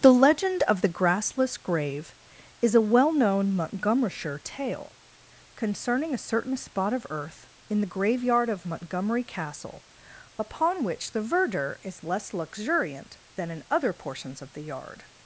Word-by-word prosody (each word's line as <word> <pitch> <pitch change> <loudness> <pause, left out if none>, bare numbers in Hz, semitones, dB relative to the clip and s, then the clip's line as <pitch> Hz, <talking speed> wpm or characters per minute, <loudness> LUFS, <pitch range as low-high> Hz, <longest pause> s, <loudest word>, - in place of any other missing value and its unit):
The 265 - +12
legend 305 +9 +6
of 210 -3 +3
the 200 - +4
Grassless 190 +9 +1
Grave 150 -3 -3 0.4
is 235 -2 +3
a 235 - +9
well 245 +8 +6
known 195 -8 +3
Montgomeryshire 190 - -1
tale, 270 -2 -6 0.6
concerning 245 +7 -1
a 260 - 0
certain 230 +4 -2
spot 195 -4 -2
of 255 -2 -2
earth 155 0 -8 0.2
in 210 -1 +1
the 205 - +1
graveyard 240 +5 +2
of 185 -4 -5
Montgomery 180 +8 -2
Castle, 160 -10 -9 0.5
upon 320 - 0
which 180 -7 -3
the 220 - -1
verdure 225 - 0
is 185 -3 -11
less 185 +5 -4
luxuriant 180 - -2 0.2
than 175 -3 -4
in 165 -2 -8
other 320 - +3
portions 135 -4 -9
of 135 - -15
the 150 - -11
yard. 150 -3 -11
210 Hz, 150 wpm, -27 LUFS, 170-250 Hz, 0.6 s, The